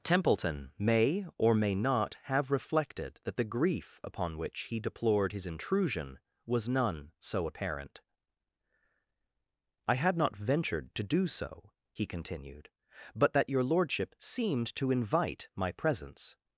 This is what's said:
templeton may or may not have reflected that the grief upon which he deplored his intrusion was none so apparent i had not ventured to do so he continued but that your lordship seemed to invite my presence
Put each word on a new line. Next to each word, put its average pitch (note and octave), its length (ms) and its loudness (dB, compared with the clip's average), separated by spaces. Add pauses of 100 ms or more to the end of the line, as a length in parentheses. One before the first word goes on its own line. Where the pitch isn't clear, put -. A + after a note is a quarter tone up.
templeton F#2+ 760 2
may A2+ 480 2 (100)
or A2+ 160 4
may G#2+ 220 2
not A2+ 480 0
have C3+ 260 0
reflected C3+ 720 -2
that - 140 -4
the B2 60 2
grief A#2+ 600 -2
upon E2+ 340 -4
which D#2+ 240 -6
he A2+ 180 -6
deplored G#2 540 2
his F#2+ 140 -6
intrusion E2 720 -2 (280)
was A#2 240 0
none F#2+ 500 -2
so F#2 260 -2
apparent D2+ 540 -6 (1900)
i A#2+ 60 4
had E3 220 2
not D#3+ 200 2
ventured G#2 580 -2
to A2+ 80 -2
do E3+ 240 2
so - 460 -8 (200)
he G#2 140 -2
continued D2 640 -10 (440)
but A2+ 200 4
that - 160 2
your C3 160 2
lordship D3 540 0
seemed D3+ 560 0
to C3 180 0
invite B2 640 0
my F#2 160 0
presence - 640 -4 (220)